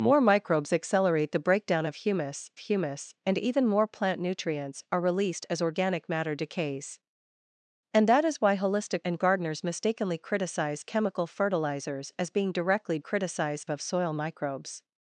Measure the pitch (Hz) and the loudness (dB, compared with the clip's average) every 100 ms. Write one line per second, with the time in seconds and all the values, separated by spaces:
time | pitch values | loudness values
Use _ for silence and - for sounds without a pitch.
0 | 214 285 233 202 - 156 147 165 - 190 | 6 6 6 4 4 0 2 -2 2 2
1 | 190 160 151 170 151 196 - 165 156 - | 4 2 2 0 2 2 2 0 0 -2
2 | 214 196 139 - - - - 202 151 143 | -2 0 -2 -8 -14 -18 -2 0 0 -6
3 | - _ - 190 247 262 247 202 214 - | -12 _ -2 0 0 2 4 4 0 0
4 | 196 180 180 185 170 151 139 - _ 180 | -2 0 -4 -2 -4 -4 -6 -10 _ 0
5 | 180 180 202 165 - 160 165 160 185 170 | 2 0 -2 -4 -6 -2 0 0 0 -2
6 | - 160 160 147 151 - 151 139 - - | -2 -2 -2 -4 -4 -4 -4 -4 -10 -18
7 | _ _ _ _ _ _ _ _ _ 220 | _ _ _ _ _ _ _ _ _ 4
8 | 214 254 320 294 208 196 196 202 - 180 | 6 6 4 2 2 4 0 -2 -2 -4
9 | 180 175 185 190 165 156 175 165 220 226 | -2 0 2 2 -2 -4 -4 -2 -2 -2
10 | 196 165 - 202 180 - 151 147 - 220 | -2 -4 -4 -4 -2 -2 -2 -4 -4 -2
11 | 214 - 170 - 196 175 151 143 143 139 | -2 -2 -6 -2 0 0 0 -4 -6 -8
12 | 139 - 180 202 196 180 175 202 - 160 | -8 -8 -4 -2 0 0 0 0 0 -4
13 | - 202 185 - 151 147 - 147 - 180 | -2 -4 -2 -2 -2 -4 -6 -6 -2 -2
14 | 175 151 156 - 147 135 - - _ _ | 0 -2 -4 -4 -6 -6 -10 -16 _ _